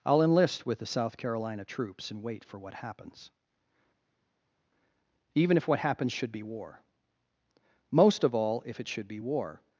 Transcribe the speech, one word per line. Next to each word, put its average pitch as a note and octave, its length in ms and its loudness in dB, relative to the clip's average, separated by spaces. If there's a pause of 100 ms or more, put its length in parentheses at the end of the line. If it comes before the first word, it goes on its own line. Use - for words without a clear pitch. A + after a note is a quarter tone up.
I'll C#3+ 160 6
enlist E3 440 4
with A#2+ 140 -2
the A2+ 60 -10
South A#2 320 -4
Carolina A2+ 480 -6
troops - 460 -8
and G#2+ 120 -12
wait A2+ 200 -10
for - 140 -18
what F#2+ 180 -14
happens." - 560 -14 (2000)
"Even F3 220 4
if D#3+ 120 2
what D3 120 2
happens C3+ 320 -2
should A#2+ 200 -6
be A2 100 -10
war?" G#2+ 420 -12 (1080)
"Most F#3+ 340 6
of B2 100 2
all A2 320 -2
if A#2+ 140 -10
it A#2 80 -10
should G#2 200 -8
be G#2+ 120 -10
war. A2+ 440 -6 (180)